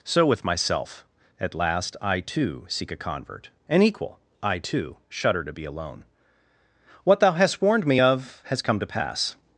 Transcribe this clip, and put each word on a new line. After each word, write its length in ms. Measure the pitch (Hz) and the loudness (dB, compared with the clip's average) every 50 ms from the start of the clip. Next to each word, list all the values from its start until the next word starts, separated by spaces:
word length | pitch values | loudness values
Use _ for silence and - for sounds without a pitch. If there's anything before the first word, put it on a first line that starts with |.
| _ | _
So 220 | - - - 165 | 0 2 4 4
with 180 | 147 120 - - | 4 4 2 0
myself; 640 | 90 87 85 - - 85 73 60 - - - - _ _ _ _ _ _ _ | -2 -2 -2 0 -2 -2 -2 -4 -8 -14 -20 -20 _ _ _ _ _ _ _
at 140 | 95 87 - | -6 -6 -4
last 420 | 80 87 82 82 90 92 - - - | -2 -2 0 -2 -2 -4 -6 -10 -6
I, 200 | - 101 95 92 | -4 -2 -2 -2
too, 440 | 92 - - 160 139 90 71 62 - | -4 -4 -4 -2 -2 -2 -4 -8 -10
seek 240 | - - - 90 - | -10 -8 -8 -8 -10
a 40 | 82 | -10
convert, 540 | - - 87 73 71 65 - - - - - _ _ _ - | -10 -8 -8 -8 -8 -10 -14 -16 -18 -18 -20 _ _ _ 0
an 140 | 151 180 202 | 2 4 4
equal, 360 | 226 208 - - - - _ _ _ _ _ | 2 0 -4 -10 -12 -12 _ _ _ _ _
I, 160 | - 104 92 | -4 -4 -4
too, 400 | 87 - - - 131 82 64 - _ _ _ | -4 -4 -4 -4 -4 -4 -6 -12 _ _ _
shudder 340 | - - - 120 98 90 76 | -10 0 0 2 2 0 -4
to 100 | 73 73 | -6 -10
be 100 | 85 78 | -10 -10
alone! 420 | 71 71 80 80 73 60 55 - _ _ _ _ _ _ _ _ _ _ _ _ _ _ _ _ _ - - _ | -10 -8 -8 -10 -10 -12 -16 -20 _ _ _ _ _ _ _ _ _ _ _ _ _ _ _ _ _ -20 -2 _
What 160 | 175 196 202 | 4 6 6
thou 140 | 208 190 160 | 6 4 6
hast 280 | 170 196 - - - | 4 2 2 2 2
warned 240 | 190 202 220 226 175 | 2 2 4 4 4
me 160 | 147 135 127 | 4 4 6
of 420 | 127 127 131 131 131 - - - _ | 6 6 4 2 -4 -12 -20 -20 _
has 160 | - 135 123 | -4 -4 -2
come 180 | - - 110 101 | 0 0 0 0
to 80 | 101 | -2
pass. 480 | - - 110 78 62 - - - - - _ _ _ _ | -4 -4 -6 -6 -6 -4 -6 -6 -6 -6 _ _ _ _